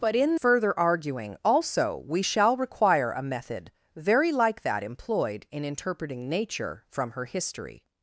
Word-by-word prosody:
But 225 -1 +1
in 285 +7 +4
further 245 - +3
arguing, 150 - 0
also, 305 +6 +2
we 170 +6 -1
shall 215 +5 +4
require 195 - +2
a 130 - -5
method 120 -8 -7 0.2
very 230 - +3
like 230 -3 +2
that 105 0 -1
employed 110 - -4
in 145 0 -6
interpreting 145 -4 -6
nature 205 +7 -4
from 125 -4 -4
her 125 -1 -7
history. 185 +5 -6
175 Hz, 150 wpm, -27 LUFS, -, 0.2 s, in